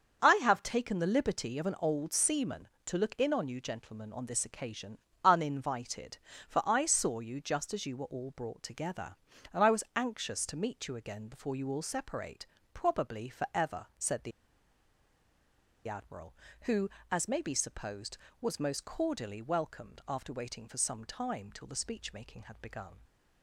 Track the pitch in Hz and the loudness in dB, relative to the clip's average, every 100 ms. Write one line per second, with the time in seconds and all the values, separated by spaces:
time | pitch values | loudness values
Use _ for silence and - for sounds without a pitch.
0 | _ _ 285 392 240 190 - 240 240 185 | _ _ 8 8 8 6 4 0 2 2
1 | 170 254 262 - 113 131 180 - 160 147 | 4 4 4 -2 -4 -2 -2 2 2 2
2 | 156 - - 302 208 85 90 _ - 175 | 0 2 4 2 0 -4 -10 _ -4 0
3 | 220 - 277 285 143 123 135 113 - 110 | 0 2 4 4 0 -4 -4 -6 -6 -10
4 | 107 107 123 120 - - 123 110 196 220 | -8 -6 -2 -2 -2 -6 -8 -6 -10 -12
5 | _ _ 185 170 147 139 143 127 - - | _ _ 8 8 6 0 0 -2 -4 -10
6 | - - - - - - - 240 320 - | -10 -16 -16 -18 0 2 4 2 4 4
7 | 165 113 113 135 - 147 - 208 143 127 | 4 0 -4 -6 -2 -2 0 -4 -4 -6
8 | 139 131 131 - 117 - - 120 - - | -6 -6 -8 -6 -6 -6 -12 -6 -6 -4
9 | 80 - _ - - 175 214 220 - - | -10 -12 _ -20 -6 6 6 6 0 -2
10 | 247 220 - 101 - 147 226 - - 120 | -2 -4 -6 -4 -4 -2 -2 -2 -6 -6
11 | 113 104 110 - 143 135 135 139 160 262 | -6 -8 -10 -6 -4 -2 0 -2 -2 -4
12 | - 117 92 - - _ _ - 349 339 | -4 -6 -6 -10 -18 _ _ 2 2 2
13 | 131 110 123 - 233 180 160 - - _ | -2 -4 -8 -4 -2 0 0 -2 -10 _
14 | - 135 120 - _ _ _ _ _ _ | -2 -2 -4 -12 _ _ _ _ _ _
15 | _ _ _ _ _ _ _ _ 110 101 | _ _ _ _ _ _ _ _ -8 -8
16 | - 90 82 - - - - 214 196 - | -8 -12 -12 -18 -20 -6 0 2 2 -4
17 | - 175 185 294 294 131 113 - 110 101 | -2 -2 2 -2 0 -2 -2 -4 -6 -6
18 | 104 - - _ 233 - 147 139 - - | -10 -12 -18 _ -4 0 -2 -2 -8 -2
19 | 320 285 107 104 120 170 156 - 107 - | 0 0 -6 -6 0 0 0 -8 -16 -14
20 | - 135 - 127 120 - 110 - - 113 | -6 -4 -4 -6 -6 -10 -10 -2 -2 -2
21 | 113 - 247 165 202 - - 135 - 226 | -10 -8 -6 -6 -8 -14 -8 -8 -6 -8
22 | - 202 113 117 - 113 117 - 95 92 | -10 -12 -14 -16 -16 -14 -12 -10 -12 -16
23 | - _ _ _ | -20 _ _ _